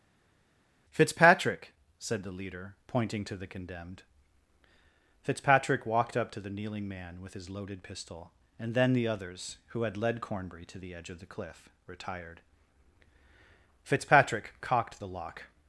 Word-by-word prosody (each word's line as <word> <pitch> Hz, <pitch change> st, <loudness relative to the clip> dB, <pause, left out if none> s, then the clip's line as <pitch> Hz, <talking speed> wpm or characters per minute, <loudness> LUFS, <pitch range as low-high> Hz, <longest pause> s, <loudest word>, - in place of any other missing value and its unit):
"Fitzpatrick," 165 Hz, -, +6 dB, 0.3 s
said 110 Hz, -5 st, -4 dB
the 100 Hz, -, -10 dB
leader, 95 Hz, +1 st, -12 dB
pointing 110 Hz, -4 st, -2 dB
to 105 Hz, -, -8 dB
the 95 Hz, 0 st, -12 dB
condemned. 90 Hz, -1 st, -13 dB, 1.2 s
Fitzpatrick 135 Hz, -2 st, +3 dB
walked 115 Hz, +2 st, 0 dB
up 115 Hz, -2 st, -1 dB
to 110 Hz, -, -10 dB
the 100 Hz, 0 st, -11 dB
kneeling 105 Hz, 0 st, -8 dB
man 90 Hz, -2 st, -12 dB
with 95 Hz, 0 st, -15 dB
his 95 Hz, -3 st, -13 dB
loaded 100 Hz, -1 st, -11 dB
pistol, -, -, -13 dB, 0.3 s
and 115 Hz, +1 st, -7 dB
then 130 Hz, 0 st, +5 dB
the 120 Hz, -2 st, +2 dB
others, 95 Hz, -4 st, -7 dB
who 115 Hz, -, -5 dB
had 105 Hz, -3 st, -3 dB
led 115 Hz, +2 st, -1 dB
Cornbury 90 Hz, -5 st, -9 dB
to 95 Hz, -, -16 dB
the 90 Hz, -1 st, -13 dB
edge 85 Hz, 0 st, -14 dB
of 90 Hz, -3 st, -13 dB
the -, -, -18 dB
cliff, -, -, -14 dB, 0.2 s
retired. 90 Hz, -2 st, -12 dB, 1.4 s
Fitzpatrick -, -, +4 dB
cocked -, -, -1 dB
the 100 Hz, -, -11 dB
lock. 90 Hz, 0 st, -11 dB
100 Hz, 145 wpm, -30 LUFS, 90-115 Hz, 1.4 s, Fitzpatrick